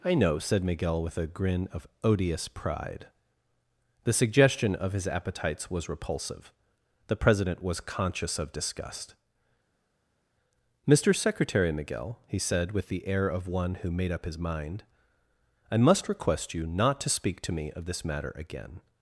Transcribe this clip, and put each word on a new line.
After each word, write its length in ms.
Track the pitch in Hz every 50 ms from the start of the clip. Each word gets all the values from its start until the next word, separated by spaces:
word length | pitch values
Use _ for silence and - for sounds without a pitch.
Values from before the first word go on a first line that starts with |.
| -
"I 120 | 180 180
know," 240 | 151 104 85 73 78
said 240 | - - 110 98 90
Miguel 400 | 90 87 78 92 85 82 82 82
with 140 | 82 - 90
a 80 | 82
grin 400 | 78 85 - 98 92 90 90 92 -
of 160 | - 82 - - _ _ -
odious 440 | 113 110 92 95 87 80 78 -
pride. 600 | - _ - - 90 76 - - - 85 - - - _ _ _ _ _ _ _ _ _ _ _ _ _ _ _ _ _ _ _
The 100 | 120 117
suggestion 640 | - 127 110 107 139 143 135 - - - 104 92
of 180 | - - 95 98
his 140 | 101 90
appetites 640 | 92 - 90 - 101 - - - 80 76 - - -
was 200 | 90 87 - -
repulsive. 640 | 80 - - - 78 69 - - - - - - _ _ _ _ _ _ _ _ _ _ _
The 100 | - 110
President 460 | - - 123 110 101 98 90 85 -
was 180 | 90 92 82 -
conscious 600 | - - - - 92 90 - - 85 82 - -
of 120 | 80 76
disgust. 640 | - 73 - - - - - - - - - - - _ _ _ _ _ _ _ _ _ _ _ _ _ _ _ _ _ _ _ _ _ _ _ _ _ _ _ _ _ _ _ _ _ _
"Mister 280 | 139 147 147 - 208 180
Secretary 580 | - - 220 208 - 156 - - 104 90 82
Miguel," 480 | 76 76 73 - 67 57 62 95 120 - _
he 120 | _ - 95
said 340 | - - 101 87 87 90 107
with 160 | 117 - -
the 180 | 95 90 -
air 200 | 95 95 98 98
of 200 | 92 76 92 90
one 280 | 92 87 92 90 90 90
who 140 | - - 90
made 220 | 85 90 92 90
up 140 | 85 82 -
his 120 | 87 78
mind, 460 | 80 85 85 80 78 73 76 90 107 - _ _ _ _ _ _ _ _ _ _ _ _ _ _ _ _ _
"I 60 | 113
must 300 | 113 120 151 196 - -
request 460 | - 202 - - - 78 - - - -
you 140 | 82 80
not 320 | 82 85 92 110 135 139 -
to 80 | - 143
speak 320 | - - - 104 87 -
to 100 | - -
me 200 | 90 82 76 73
of 140 | - - 82
this 200 | 87 90 - -
matter 260 | 82 73 73 71 65 -
again. 460 | - 78 - - 65 52 - - - _ _ _ _